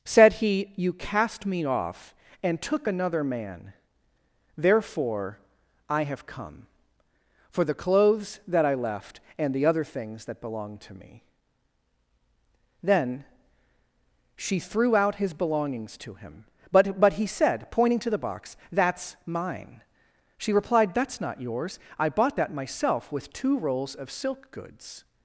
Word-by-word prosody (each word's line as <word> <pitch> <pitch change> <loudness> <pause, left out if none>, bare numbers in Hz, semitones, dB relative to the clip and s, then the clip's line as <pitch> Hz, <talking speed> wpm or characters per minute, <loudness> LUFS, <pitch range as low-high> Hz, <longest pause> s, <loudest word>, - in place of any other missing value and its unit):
Said 220 -2 +10
he, 200 -2 -1
"You 180 -2 -1
cast 210 +5 -1
me 180 -5 -2
off 130 -2 -4 0.3
and 170 -3 -1
took 305 -5 -3
another 180 -6 -1
man, 100 - -6 0.8
therefore 115 - +1 0.5
I 150 +1 +1
have 135 -3 -8
come - - -14 0.8
for 175 - +1
the 150 -2 -2
clothes 205 +4 +3
that 170 -3 +3
I 140 -1 +3
left, 115 -5 -6 0.2
and 145 -4 -1
the 135 +2 +1
other 160 0 +4
things 110 -5 -10
that 115 - -10
belong 105 -3 -8
to 105 - -18
me." 95 - -21 1.6
Then 140 -9 +2 1.1
she 190 -2 -2
threw 230 +5 +2
out 205 0 +4
his 200 -4 -2
belongings 150 - -3
to - - -13
him, - - -19 0.2
but 195 0 +5
but 205 -1 +7
he 215 +1 -2
said, 260 - 0
pointing 235 0 +4
to 235 +1 -3
the 210 - -1
box, - - -8 0.2
"That's 180 -2 +1
mine." 170 +2 -6 0.6
She 215 - -2
replied, 215 -1 +4
"That's 250 0 -1
not - - -6
yours; 125 +9 -6 0.2
I 155 0 +2
bought 235 - +1
that - - 0
myself 135 -4 -2
with 145 0 -6
two 275 +1 0
rolls 135 - -3
of 135 -1 -11
silk 265 - -6
goods." - - -15
175 Hz, 145 wpm, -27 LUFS, 135-205 Hz, 1.6 s, Said